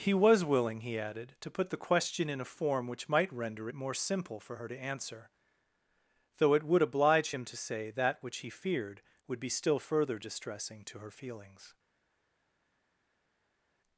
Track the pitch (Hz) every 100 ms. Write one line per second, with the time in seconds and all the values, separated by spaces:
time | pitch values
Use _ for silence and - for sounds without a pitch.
0 | 202 196 208 220 160 135 117 110 120 113
1 | 107 110 123 _ - - 185 - - 175
2 | - - 156 139 123 - 151 135 123 120
3 | - 151 185 120 113 110 110 139 135 123
4 | - 196 180 107 - 117 117 123 131 135
5 | - 110 113 _ _ _ _ _ _ _
6 | _ _ _ _ 151 151 151 175 147 139
7 | 147 160 151 135 120 123 - 113 110 110
8 | 127 - 127 - 123 - 190 160 101 101
9 | _ _ - 120 127 - 165 139 - 156
10 | 147 110 110 - 113 104 - 110 101 101
11 | 107 - 131 113 98 95 - _ _ _
12 | _ _ _ _ _ _ _ _ _ _
13 | _ _ _ _ _ _ _ _ _